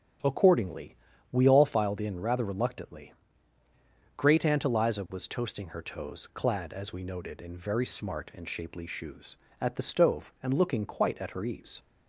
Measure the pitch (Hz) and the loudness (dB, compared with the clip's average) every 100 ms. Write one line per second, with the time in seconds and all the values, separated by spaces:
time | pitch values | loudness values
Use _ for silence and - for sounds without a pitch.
0 | _ _ 143 135 190 147 92 73 73 - | _ _ -2 6 6 6 0 -6 -12 -18
1 | _ _ _ 127 131 135 147 113 104 101 | _ _ _ 4 8 8 6 4 0 -2
2 | 107 90 104 127 101 95 120 - - 76 | -4 -4 -2 -2 -2 0 -2 -2 -14 -14
3 | 73 _ _ _ _ _ _ _ _ _ | -16 _ _ _ _ _ _ _ _ _
4 | _ - 143 156 156 147 131 117 117 101 | _ 2 4 4 4 2 2 2 2 0
5 | 90 92 - - 117 - 92 85 - 87 | -4 -4 -4 -2 -4 -6 -8 -8 -10 -8
6 | 71 71 - - 127 101 85 95 98 92 | -8 -8 -12 -2 0 0 -6 -6 -6 -6
7 | 92 90 85 78 87 87 92 113 123 - | -6 -8 -8 -12 -12 -10 -2 -2 0 -2
8 | 101 80 - 82 85 - 82 87 85 - | -2 -6 -8 -12 -10 -8 -8 -10 -10 -10
9 | 78 - - - _ _ 123 - - - | -10 -10 -12 -12 _ _ -4 0 2 6
10 | 165 78 - _ 127 139 - 117 104 - | 4 4 -8 _ -2 0 0 0 -4 -2
11 | 196 - 92 - 113 104 - - _ _ | -2 0 -8 -6 -6 -6 -4 -4 _ _